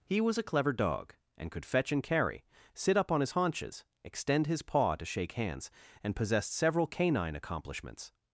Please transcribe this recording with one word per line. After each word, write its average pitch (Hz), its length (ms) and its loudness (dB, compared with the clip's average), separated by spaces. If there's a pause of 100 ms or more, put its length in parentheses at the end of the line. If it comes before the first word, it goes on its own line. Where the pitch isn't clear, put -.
He 196 140 2
was 226 180 2
a 226 60 -2
clever 143 300 2
dog, 82 420 -2 (220)
and 85 140 -6
could 85 140 -6
fetch - 260 0
and 143 120 0
carry, 143 400 0 (300)
sit 190 240 2
up 190 140 2
on 151 100 4
his 135 100 0
haunches, - 540 -2 (200)
extend 147 440 0
his 160 140 -2
paw 113 340 2
to 82 100 -10
shake 87 280 -4
hands, 85 360 -4 (340)
and 101 120 0
possessed 107 380 0
several 165 340 2
canine 107 480 0
accomplishments. 71 760 -8 (220)